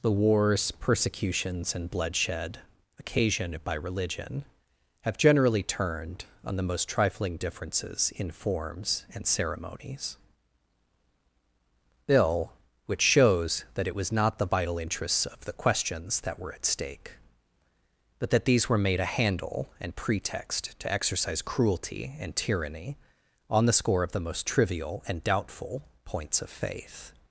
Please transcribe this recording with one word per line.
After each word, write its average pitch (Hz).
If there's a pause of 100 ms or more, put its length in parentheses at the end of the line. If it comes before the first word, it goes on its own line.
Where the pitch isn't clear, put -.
The 110
wars, 104
persecutions, 92
and 90
bloodshed 82 (400)
occasioned 98
by 85
religion 90 (560)
have 113
generally 131
turned 85 (180)
on -
the 92
most 90
trifling 95
differences -
in 90
forms 82
and -
ceremonies; 85 (1900)
bill 85 (340)
which 101
shows 95 (100)
that 95
it 90
was 95
not 110
the 101
vital 87
interests -
of -
the -
questions -
that -
were 87
at -
stake, - (1040)
but -
that 117
these 123
were 117
made 98
a 92
handle -
and 87
pretext -
to -
exercise 92
cruelty 110
and -
tyranny 85 (520)
on 110
the 117
score 92
of 85
the 104
most 82
trivial 87
and 87
doubtful 101 (220)
points -
of -
faith. - (180)